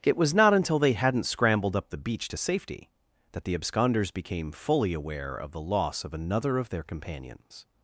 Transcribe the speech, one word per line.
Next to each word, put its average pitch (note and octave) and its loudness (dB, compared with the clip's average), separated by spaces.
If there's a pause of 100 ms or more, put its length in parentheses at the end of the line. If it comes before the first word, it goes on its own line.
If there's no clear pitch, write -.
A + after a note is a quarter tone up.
It C#3 2
was D#3 2
not G#3 8
until E3+ 4
they C#3 4
hadn't B2 0
scrambled G#2+ 2
up G2 -2
the D#2 -8
beach G#2+ -6
to - -8
safety - -4 (400)
that - -8
the F2 0
absconders A2+ 0
became E2 -6
fully A#2+ 0
aware C#2+ -6
of D2+ -10
the D#2+ -8
loss E2+ -2
of D2 -10
another G2+ -2
of B2+ -4
their E2+ -6
companions. - -12 (160)